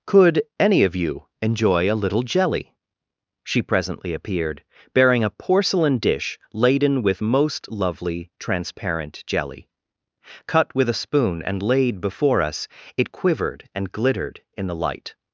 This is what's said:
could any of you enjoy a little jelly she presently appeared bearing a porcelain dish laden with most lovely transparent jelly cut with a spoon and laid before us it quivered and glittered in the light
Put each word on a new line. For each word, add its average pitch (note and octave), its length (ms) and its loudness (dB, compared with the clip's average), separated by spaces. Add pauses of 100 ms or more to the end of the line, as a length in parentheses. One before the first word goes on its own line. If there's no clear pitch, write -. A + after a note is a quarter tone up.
could F3 380 6 (160)
any F3 240 4
of F2+ 120 2
you D#2 320 -4 (140)
enjoy G#2 500 2
a A2 100 -2
little G2+ 220 0
jelly C3+ 500 -2 (720)
she - 180 -2
presently F#2 520 -2
appeared D#2+ 500 -4 (300)
bearing B2+ 300 4
a G#2 60 2
porcelain F3 720 0
dish D#2 400 -2 (140)
laden C3+ 480 2
with G2 220 0
most C3+ 480 -2
lovely F2 600 -4 (100)
transparent F2 880 -6
jelly D2 420 -6 (800)
cut - 280 0
with C3 140 2
a A2+ 100 -4
spoon G2 460 0
and G2 160 -4
laid A#2+ 400 0
before G#2 400 0
us D2+ 260 -4 (300)
it - 140 0
quivered F#2+ 640 -4
and G2 180 -6
glittered G#2+ 480 -4 (160)
in G2 100 -4
the F2 80 -4
light E2 400 -6 (180)